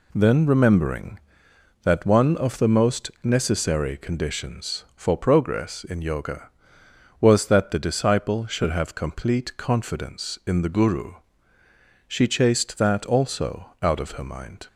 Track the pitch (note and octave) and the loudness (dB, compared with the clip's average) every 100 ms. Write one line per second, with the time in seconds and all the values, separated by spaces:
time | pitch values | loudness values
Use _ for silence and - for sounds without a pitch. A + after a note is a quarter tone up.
0 | _ G#2 G#2+ C3+ D#3 C3+ B2 G2 C#2+ B1 | _ 2 4 4 4 4 6 4 2 -4
1 | G1+ G#2 _ _ _ _ _ _ F#2+ E2+ | -10 -18 _ _ _ _ _ _ 0 0
2 | G2 A2 C3+ E3 C3 - A2+ A2 A#2 - | 4 4 4 0 -2 0 2 4 2 0
3 | - _ A#2+ B2 - G#2+ - D#2 C#2 C#2 | -12 _ -2 0 0 -2 0 -2 -2 -6
4 | - E2 D2+ - C#2 D2 - - - _ | -8 -4 -4 -6 -10 -12 -10 -10 -12 _
5 | - - - D#3 B2+ A1 D2 - - F2 | -2 0 4 2 2 -6 -8 -14 -10 -6
6 | D#2+ D2+ C#2+ D2 - _ _ _ _ _ | -4 -6 -6 -10 -14 _ _ _ _ _
7 | _ _ A2 G#2+ - G2+ - E2+ E2+ - | _ _ 6 6 6 2 2 -4 -4 -2
8 | A2 G2+ - G#2+ A2+ - E2+ E2+ D#2+ - | 0 0 0 -6 -6 -4 -2 -2 -6 -6
9 | D#2+ - A#2 B2 B2 - - A#2+ - D2 | -8 -4 -2 -2 -4 -10 -2 -2 -2 -8
10 | C2+ - - - - F2+ E2+ F#2+ A2 D#2+ | -10 -12 -12 -10 -2 -2 0 2 2 0
11 | A#1+ - _ _ _ _ _ _ _ _ | -6 -16 _ _ _ _ _ _ _ _
12 | _ - A#2+ - B2 A#2 - - G#2 G2+ | _ -2 0 2 2 2 -4 -2 0 0
13 | - B2 C3+ - B1+ - - _ F2+ D2 | 0 0 0 -4 -6 -6 -16 _ -2 -2
14 | C#2 - C2 C2 A#1 G1+ - | -4 -10 -12 -12 -14 -18 -20